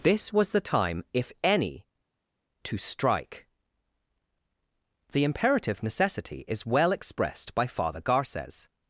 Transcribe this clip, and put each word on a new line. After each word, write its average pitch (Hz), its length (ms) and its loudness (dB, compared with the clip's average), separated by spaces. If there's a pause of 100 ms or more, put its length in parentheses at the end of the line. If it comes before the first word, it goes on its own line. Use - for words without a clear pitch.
This 202 300 2
was 208 160 4
the 208 120 2
time, 87 420 0 (100)
if 123 180 0 (120)
any, 165 420 0 (800)
to - 140 -4
strike! - 720 -2 (1600)
The 143 140 2
imperative 151 580 0
necessity - 640 -2
is - 180 -4
well 143 280 4
expressed - 640 -4
by 120 100 2
Father 80 340 -4
Garces. 123 680 -2 (220)